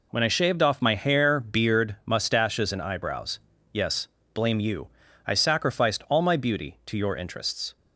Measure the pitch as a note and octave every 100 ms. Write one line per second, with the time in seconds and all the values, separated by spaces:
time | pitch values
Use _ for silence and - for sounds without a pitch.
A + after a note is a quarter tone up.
0 | _ A#2 A#2 - F3 F3 D3+ C#3 A#2 G2+
1 | C#3 C#3+ D3 D3 A2 A2 A2+ A2+ A2 G2+
2 | - A2+ - A#2 A2+ - G#2 F#2+ E2+ F#2
3 | E2+ C2 A1 - _ _ _ G#2 F2+ -
4 | - _ _ - A2+ A2 G#2+ F2+ - _
5 | _ - - G#2 - D#3 C3+ - A#2 -
6 | - D3+ F3 E3 B2 G2 D2 - - G#2+
7 | G2+ D2+ F2 - - - - - _